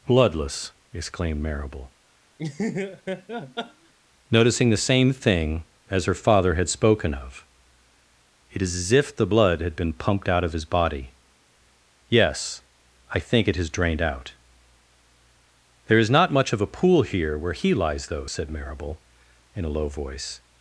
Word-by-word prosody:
"Bloodless," 105 - +2 0.2
exclaimed 80 -4 -6
Marable, 70 -4 -9 2.4
noticing 115 +1 +5
the 105 - +3
same 130 +2 +4
thing 85 - 0 0.3
as 95 -2 0
her 100 - +1
father 95 -3 +3
had 90 -2 0
spoken 105 -5 +2
of. 65 -1 -14 1.0
"It 95 - -8
is 90 -1 -2
as 90 +4 -3
if 140 +2 +4
the 110 - +1
blood 95 -7 +3
had 85 -1 -4
been 85 -2 -4
pumped 100 +3 -3
out 90 -1 +2
of 85 - -2
his 80 -2 -6
body!" 80 -7 -2 1.0
"Yes, - - +2 0.5
I - - 0
think - - +2
it - - +2
has 90 -3 -3
drained 85 -1 -1
out." 70 -6 -4 1.5
"There 110 0 +5
is 115 -1 +3
not 150 +5 +5
much 135 -2 +2
of 115 - -1
a 100 - +1
pool 180 - +4
here 80 -6 -3
where 90 +4 -5
he 190 -1 +1
lies, 75 - -2
though," - - -8
said - - -6
Marable, 70 -4 -11 0.5
in - - -7
a 75 -1 -6
low 75 -1 -3
voice. 70 -4 -9
90 Hz, 150 wpm, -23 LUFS, 75-110 Hz, 2.4 s, noticing